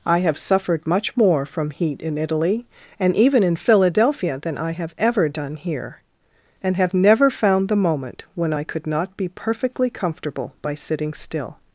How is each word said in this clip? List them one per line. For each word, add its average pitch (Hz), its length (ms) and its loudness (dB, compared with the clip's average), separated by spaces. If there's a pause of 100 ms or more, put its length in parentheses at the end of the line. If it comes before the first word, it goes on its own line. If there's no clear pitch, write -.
I 170 140 2
have 180 180 0
suffered 185 500 0
much 180 300 -2
more 175 280 4
from 151 260 -6
heat 156 300 -4
in 160 160 -4
Italy, 160 480 -2 (340)
and 185 160 2
even 262 280 6
in 175 120 2
Philadelphia, 190 840 2
than 151 180 -6
I 165 140 -4
have 165 280 -8
ever 220 300 2
done 147 280 -6
here; 147 460 -8 (600)
and 185 140 0
have 180 180 0
never 220 360 4
found 190 380 0
the 214 80 0
moment 156 480 -2 (120)
when 165 180 -2
I 151 120 -4
could 156 220 -8
not 156 300 -4
be 185 120 -4
perfectly 254 640 -4
comfortable 143 720 -6
by 147 120 -4
sitting 151 400 -4
still. - 440 -8 (160)